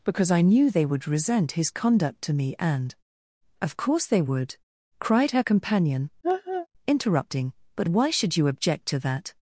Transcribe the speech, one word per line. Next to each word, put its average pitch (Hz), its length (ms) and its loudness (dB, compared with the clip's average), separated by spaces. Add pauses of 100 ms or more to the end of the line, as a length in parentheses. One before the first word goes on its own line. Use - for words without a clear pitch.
"Because 185 280 0
I 170 100 4
knew 226 280 6
they 170 160 2
would 139 220 -2
resent 156 460 0
his 165 160 -2
conduct 226 540 0
to 156 100 -2
me, 139 240 -2
and" 131 380 -2 (640)
"Of - 160 -6
course 330 280 -2
they 196 160 2
would," 131 360 -2 (420)
cried 247 320 0
her 254 120 0
companion, 165 680 0 (760)
interrupting. 143 680 -2 (220)
"But - 140 -2
why 240 220 2
should 196 260 -2
you 151 100 2
object 147 400 -2
to 143 120 -4
that?" 135 340 -6 (240)